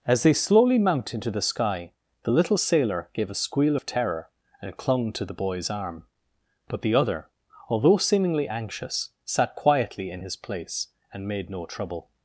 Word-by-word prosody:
As 125 0 +3
they 160 - +8
slowly 230 - +6
mount 180 - +1
into 115 +1 -4
the 105 -1 -3
sky 90 -3 -1 0.3
the 115 - 0
little 170 - +4
sailor 110 - +1
gave 110 -3 -3
a - - -8
squeal 145 +7 +1
of 140 - -2
terror 115 -10 -2 0.3
and - - -10
clung 125 -4 0
to - - -4
the - - -10
boy's 90 -3 -3
arm; 95 -6 -7 0.6
but - - -6
the - - 0
other, - - +1 0.4
although 115 - +6
seemingly 180 -7 +2
anxious, 110 -2 -5 0.2
sat - - 0
quietly 125 -10 +1
in 90 0 -10
his 95 -1 -6
place - - -6 0.3
and 100 +1 -8
made 100 -3 -5
no 90 -4 -7
trouble. 85 -4 -8
110 Hz, 175 wpm, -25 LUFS, 95-145 Hz, 0.6 s, they